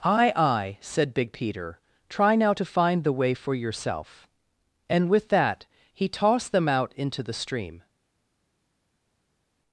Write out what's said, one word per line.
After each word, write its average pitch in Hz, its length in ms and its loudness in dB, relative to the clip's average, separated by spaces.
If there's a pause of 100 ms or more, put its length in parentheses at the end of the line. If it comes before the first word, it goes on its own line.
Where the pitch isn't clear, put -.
"Aye, 220 320 4
aye", 113 460 0
said 143 320 -2
Big 120 180 0
Peter; 92 480 -6 (300)
"try 208 260 4
now 214 180 4
to 196 120 -2
find 175 400 0
the 151 80 2
way 127 220 0
for 135 200 -4
yourself"; 113 760 -8 (600)
and 175 220 2
with 208 180 2
that, 135 380 0 (260)
he 190 160 -4
tossed 220 460 0
them 170 160 2
out 131 280 0
into 139 280 -6
the 117 100 -8
stream. 87 480 -8 (1900)